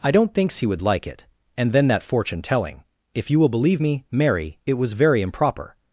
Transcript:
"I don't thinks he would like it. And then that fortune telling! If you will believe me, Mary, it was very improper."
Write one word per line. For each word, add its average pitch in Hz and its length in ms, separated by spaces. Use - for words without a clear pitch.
"I 143 80
don't 214 220
thinks 190 260
he 131 60
would 95 160
like 98 240
it. - 200
And 120 160
then 139 140
that 107 160
fortune 101 380
telling! 85 420
If - 160
you 151 100
will 156 100
believe 139 340
me, 147 300
Mary, 101 560
it 135 80
was 123 180
very 123 300
improper." - 540